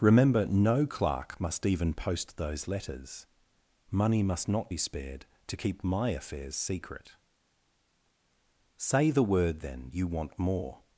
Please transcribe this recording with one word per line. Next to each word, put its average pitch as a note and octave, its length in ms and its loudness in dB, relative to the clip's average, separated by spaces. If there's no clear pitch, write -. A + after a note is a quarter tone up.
Remember, A2+ 460 6
no A2 400 4
clerk C#2 520 -4
must - 260 -4
even E2+ 280 2
post - 440 -6
those D2+ 300 -6
letters; C#2 600 -8
money G#2+ 320 2
must F#2+ 260 -2
not G#2 240 -2
be F#2 80 -6
spared C2+ 480 -6
to - 100 -8
keep - 300 -6
my G2 260 0
affairs D2 460 -8
secret. - 560 -8
Say D3+ 360 2
the C3+ 120 4
word F2 360 2
then B1+ 320 -10
you F2+ 160 -2
want D#2+ 320 -4
more." F2+ 440 -2